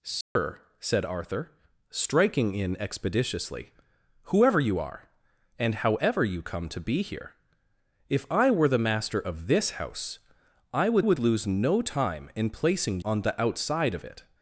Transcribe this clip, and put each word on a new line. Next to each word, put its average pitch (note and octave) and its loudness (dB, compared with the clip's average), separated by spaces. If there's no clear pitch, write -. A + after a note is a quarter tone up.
'Sir,' - -4
said F#2+ 0
Arthur, F#2 -6
striking C3+ 0
in F#2+ -2
expeditiously, - -4
'whoever G#3+ 4
you G#2 2
are, - -8
and A2+ 0
however D3+ 2
you F2+ -2
come E2+ -6
to - -8
be A#2+ -2
here, - -10
if C3+ 0
I A#3+ 4
were D#3+ 4
the C3 4
master A2 0
of E2 -6
this F3 2
house - -6
I D#3+ 2
would A3+ 4
would F#3 4
lose A#2 2
no A#2 2
time F#2+ -4
in A2 0
placing C3 0
on G#2+ 0
the G2+ 0
outside B2 0
of E2 -8
it. - -16